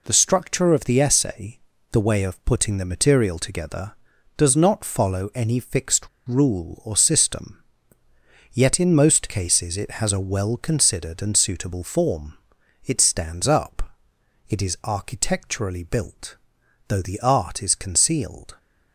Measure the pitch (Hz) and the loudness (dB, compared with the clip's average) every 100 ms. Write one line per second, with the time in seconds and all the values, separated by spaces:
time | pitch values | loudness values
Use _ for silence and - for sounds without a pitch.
0 | - - - 185 - - 180 151 - 123 | 0 2 4 2 0 0 2 2 2 2
1 | 143 - - - 110 - _ _ _ 117 | 4 2 0 -8 -14 -16 _ _ _ 0
2 | 104 107 95 - - 117 - 98 90 90 | 2 0 -2 -4 -2 0 0 -2 -4 0
3 | 143 139 104 82 - 90 78 82 95 - | 4 4 2 -2 -8 -8 -8 -8 -10 -14
4 | _ _ _ - 147 147 180 208 - - | _ _ _ 0 2 6 4 2 -6 -2
5 | 98 92 101 127 113 123 - 135 - - | -2 -2 -6 -4 -2 -2 -2 -4 0 -2
6 | - _ - 123 143 95 85 85 110 104 | -4 _ -2 2 2 2 -6 -12 -6 0
7 | - 160 - - - - _ _ _ _ | 2 4 0 -4 -14 -20 _ _ _ _
8 | _ _ _ _ _ 117 131 - 180 156 | _ _ _ _ _ 2 2 4 4 6
9 | 151 - - 107 85 - 87 92 - - | 6 4 0 -6 0 -2 -2 -6 -8 -4
10 | 107 98 95 98 101 120 - 156 - 90 | -2 -2 -2 0 0 -2 -2 2 2 0
11 | 80 82 104 101 - 87 90 90 87 - | -8 -6 -2 0 0 -4 -8 -8 -4 -2
12 | 170 82 76 - _ _ _ _ - 127 | 0 -2 -8 -16 _ _ _ _ -6 0
13 | - - 80 87 120 147 - - - _ | 2 0 -6 -4 0 0 0 -6 -6 _
14 | _ _ _ _ _ 101 98 - - 101 | _ _ _ _ _ -4 -4 -4 -6 -6
15 | - - - 185 - - 101 90 85 127 | -6 -6 -2 -2 -4 -6 -6 -6 -4 -4
16 | 85 _ - - _ _ _ _ _ 101 | -4 _ -20 -20 _ _ _ _ _ -4
17 | 90 98 123 135 87 - 101 - 101 87 | -4 -2 2 2 0 -8 -4 -4 -2 0
18 | - 160 101 - - - _ _ _ | 2 0 -4 -12 -20 -20 _ _ _